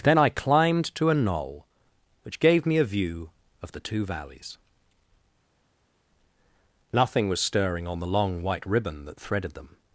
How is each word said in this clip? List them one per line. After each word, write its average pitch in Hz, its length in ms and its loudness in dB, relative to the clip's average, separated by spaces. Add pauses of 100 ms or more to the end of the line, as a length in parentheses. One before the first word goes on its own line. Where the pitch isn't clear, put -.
Then 156 140 6
I 147 120 6
climbed 160 640 2
to 160 140 2
a 160 40 4
knoll 80 520 -2 (580)
which - 160 -12
gave 165 260 4
me 160 120 2
a 160 60 4
view 87 480 -4 (320)
of - 80 -14
the - 80 -12
two 110 260 -4
valleys. 73 520 -10 (2250)
Nothing 117 340 2
was 92 140 -2
stirring 90 440 -2
on 87 140 -6
the 87 60 -4
long 92 360 0
white 90 240 -4
ribbon 95 380 -2
that 73 160 -14
threaded 90 340 -6
them. 69 220 -18 (180)